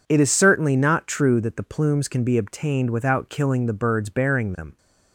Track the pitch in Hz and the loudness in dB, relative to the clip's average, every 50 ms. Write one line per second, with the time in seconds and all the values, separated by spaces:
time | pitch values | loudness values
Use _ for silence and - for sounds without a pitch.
0 | _ _ 151 147 147 135 - - 196 196 190 - 156 147 135 131 139 147 165 - | _ _ 2 2 4 2 2 4 4 4 4 4 0 0 2 2 2 2 0 0
1 | _ - - - 147 131 123 117 107 113 - - 101 _ - - 156 147 147 143 | _ -8 -2 0 2 2 2 2 0 -2 -6 -8 -12 _ -4 -2 0 0 0 0
2 | 139 - - 127 117 127 123 117 104 101 - - - 151 139 131 127 120 117 117 | -2 -2 -2 -2 0 0 0 0 -2 -4 -10 -6 -4 -2 0 0 0 0 -2 -2
3 | 117 135 135 - - _ - - 147 139 131 127 123 117 107 98 120 117 113 110 | 0 0 -2 -2 -4 _ -6 -2 -2 0 0 0 0 -2 -2 -2 -2 0 0 0
4 | 104 104 _ 127 131 139 139 127 113 101 90 87 80 76 - _ _ _ _ _ | -2 -4 _ -2 0 0 0 0 -2 -4 -6 -8 -12 -16 -18 _ _ _ _ _
5 | _ _ | _ _